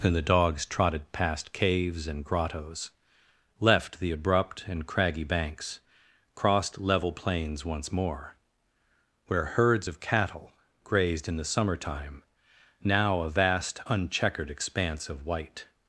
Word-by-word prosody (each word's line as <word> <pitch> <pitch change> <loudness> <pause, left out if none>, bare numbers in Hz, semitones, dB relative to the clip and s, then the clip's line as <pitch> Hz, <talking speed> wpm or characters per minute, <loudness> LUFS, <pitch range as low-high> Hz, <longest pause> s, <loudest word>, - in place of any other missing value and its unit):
And 90 -4 +4
the 85 - +2
dogs 85 -2 +4
trotted 80 -4 0
past 80 -3 -2
caves 90 -5 +1
and 75 -2 -6
grottos, 80 -1 -3 0.7
left - - +5
the 90 - -2
abrupt 90 +4 +1
and 80 -4 -6
craggy 85 -5 +1
banks, 80 -1 -3 0.6
crossed 100 0 +2
level 95 -3 +2
plains 80 -5 -4
once 80 -2 -5
more; 90 -6 -4 0.9
where - - +1
herds 120 -6 +3
of 80 -5 -8
cattle - - 0 0.3
grazed 90 -6 +1
in 85 - -2
the 80 - -4
summertime, 75 - -2 0.6
now 100 -3 +3
a 80 - -3
vast 90 +2 +2
uncheckered 95 -10 0
expanse 80 -5 -3
of 70 -3 -10
white. 80 -1 -6
85 Hz, 130 wpm, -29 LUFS, 80-95 Hz, 0.9 s, left